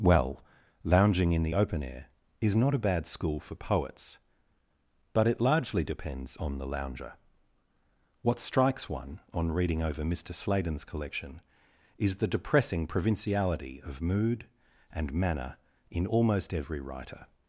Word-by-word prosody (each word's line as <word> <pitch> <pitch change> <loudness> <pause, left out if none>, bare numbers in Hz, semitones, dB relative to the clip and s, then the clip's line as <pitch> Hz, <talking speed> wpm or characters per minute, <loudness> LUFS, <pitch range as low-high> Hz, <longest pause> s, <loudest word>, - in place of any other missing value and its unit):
Well, 90 -4 +5 0.4
lounging 90 -2 +6
in 80 -1 +2
the 80 +1 -1
open 85 -6 +1
air 65 -1 -11 0.3
is 105 -2 +2
not 130 +6 +4
a 130 -6 0
bad 90 -5 +1
school 75 -1 -1
for - - -11
poets, - - -2 0.9
but 110 0 +4
it 115 0 +1
largely 130 +2 +3
depends 65 -1 -6
on 70 -2 -5
the 65 - -6
lounger. 70 -2 -6 1.1
What 120 0 +2
strikes 130 0 +3
one - - -8
on 85 -1 -1
reading 85 -2 +1
over 75 -1 -2
Mister 85 +1 -1
Sladen's 85 -4 0
collection 75 -2 -7 0.6
is 95 -2 +1
the - - +1
depressing 85 -1 +2
provinciality 100 -7 0
of 70 - -10
mood 110 +7 0 0.5
and 75 -4 -4
manner 80 -6 -2 0.3
in 85 +1 -1
almost 105 -2 +2
every 75 -2 -4
writer. 65 -1 -11
85 Hz, 140 wpm, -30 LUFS, 75-105 Hz, 1.1 s, lounging